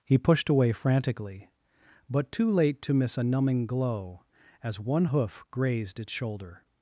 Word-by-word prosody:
He 135 - +5
pushed 165 +6 +3
away 130 -5 +5
frantically, 115 -6 -2 0.6
but 140 +1 -1
too 230 -1 +1
late 150 -8 +2
to 145 - 0
miss 130 -2 +1
a 125 - 0
numbing 130 -1 +1
glow 110 -8 -4 0.4
as 110 -3 -6
one 145 +11 +1
hoof 145 - -1
grazed 120 -6 -2
its 110 -2 -9
shoulder. 100 -6 -7
125 Hz, 160 wpm, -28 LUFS, 110-135 Hz, 0.6 s, He